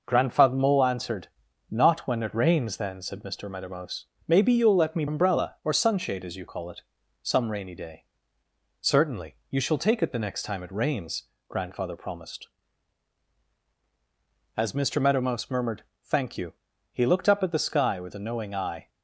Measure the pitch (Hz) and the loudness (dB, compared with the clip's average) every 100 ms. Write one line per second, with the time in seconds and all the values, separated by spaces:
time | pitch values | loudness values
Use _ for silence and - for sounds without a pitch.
0 | - 123 131 - 135 131 135 143 127 123 | 2 2 2 6 6 6 2 4 2 0
1 | - 104 - _ _ _ _ 110 151 160 | -4 -6 -6 _ _ _ _ 4 4 4
2 | - 117 110 110 143 170 113 - 101 95 | -2 -2 -2 2 2 2 0 -4 -6 -6
3 | - 104 98 - 101 95 92 90 90 - | -10 -8 -8 -8 -8 -8 -8 -8 -8 -12
4 | - _ - 170 214 240 226 190 156 165 | -14 _ 2 4 6 4 4 4 2 0
5 | 147 151 185 143 87 - 156 143 226 202 | -2 2 2 2 -2 -4 -2 2 2 0
6 | - 95 90 92 90 92 87 87 _ _ | -2 -6 -6 -10 -8 -8 -8 -12 _ _
7 | _ _ - 131 117 104 95 90 82 78 | _ _ 0 0 0 -4 -6 -8 -10 -12
8 | _ _ _ _ _ _ _ _ - 139 | _ _ _ _ _ _ _ _ 2 4
9 | 156 107 78 _ _ 135 - 151 202 233 | 2 -2 -8 _ _ -2 0 0 2 2
10 | - 117 107 - - 95 90 98 135 123 | 0 -2 -4 -6 -6 -6 -6 -2 -2 -2
11 | 80 - _ _ _ 104 90 - 90 85 | -6 -10 _ _ _ -6 -4 -6 -6 -6
12 | 101 87 82 - - _ _ _ _ _ | -8 -8 -10 -16 -18 _ _ _ _ _
13 | _ _ _ _ _ _ _ _ _ _ | _ _ _ _ _ _ _ _ _ _
14 | _ _ _ _ _ - 113 139 139 151 | _ _ _ _ _ -4 -2 0 -2 2
15 | 135 135 127 120 - 127 120 107 _ _ | 2 2 0 -4 -4 -2 -2 -4 _ _
16 | _ 151 127 - 87 _ _ _ _ - | _ -2 -2 -6 -8 _ _ _ _ 0
17 | 120 123 - - 180 156 - 147 127 92 | 2 4 4 2 2 -2 0 0 0 -2
18 | 90 98 107 120 104 98 90 82 - _ | -6 -8 -6 -4 -4 -4 -4 -6 -12 _